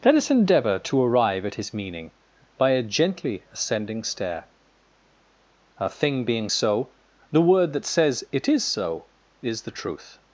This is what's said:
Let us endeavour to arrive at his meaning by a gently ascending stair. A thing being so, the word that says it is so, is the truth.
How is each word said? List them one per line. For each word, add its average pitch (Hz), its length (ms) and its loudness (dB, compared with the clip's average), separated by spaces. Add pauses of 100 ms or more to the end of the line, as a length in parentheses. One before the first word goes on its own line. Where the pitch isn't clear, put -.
Let 277 120 6
us 294 160 2
endeavour 165 480 4
to 131 240 0
arrive 113 420 2
at 104 100 -6
his - 200 -8
meaning 85 340 -8 (480)
by 135 140 2
a 131 100 2
gently 131 680 -2
ascending 110 520 -4
stair. 90 420 -6 (1300)
A 95 120 -2
thing 135 360 -2
being 113 240 -2
so, 110 440 0 (400)
the 156 100 4
word 175 320 4
that 143 120 -4
says 151 460 0
it - 160 -2
is 285 160 2
so, 85 440 -4 (340)
is 113 220 -4
the 104 80 -10
truth. - 480 -10 (140)